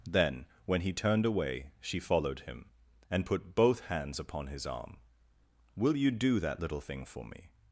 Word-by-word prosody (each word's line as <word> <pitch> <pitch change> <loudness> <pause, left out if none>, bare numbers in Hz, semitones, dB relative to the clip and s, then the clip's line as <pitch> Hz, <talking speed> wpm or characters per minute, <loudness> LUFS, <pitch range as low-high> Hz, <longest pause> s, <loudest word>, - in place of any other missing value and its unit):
Then, 65 -2 +3 0.2
when 90 -1 +2
he 95 +1 -1
turned 110 +4 +3
away, 70 - -1
she - - -3
followed 70 -5 +1
him, - - -13 0.4
and 90 +1 +1
put 95 -1 -3
both 115 +1 +6
hands 70 -6 -4
upon 75 -2 -7
his 70 -1 -7
arm. - - -8 0.8
"Will 140 +9 +3
you 140 -1 +4
do 120 0 +3
that 80 -1 -3
little 75 -3 -4
thing 65 -3 -9
for - - -12
me?" - - -16
90 Hz, 180 wpm, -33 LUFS, 70-110 Hz, 0.8 s, both